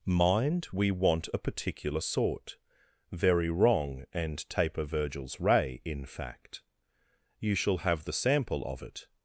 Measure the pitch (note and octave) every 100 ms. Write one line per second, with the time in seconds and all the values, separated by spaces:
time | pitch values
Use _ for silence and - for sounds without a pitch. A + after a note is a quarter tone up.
0 | - F2+ F2 G2+ C#3 F3 - F#2+ G2+ F#2
1 | F2+ E2 - - - - - - D2 D#2
2 | - - A2 C2+ - - _ _ _ _
3 | _ F2 F#2 F2 E2+ E2+ A2+ F#2+ C#2+ C2
4 | C2 F2 D#2+ D2+ - - E2 - D2+ D#2
5 | D2 C#2+ C2 - F2+ A#2 C#2+ B1+ D#2+ C#2+
6 | C2+ - B1+ - _ - _ _ _ _
7 | _ _ _ _ G#2+ G2 - F2+ F#2 E2
8 | F2 - B2 C#3+ A#2+ D2 - C2 - -
9 | - _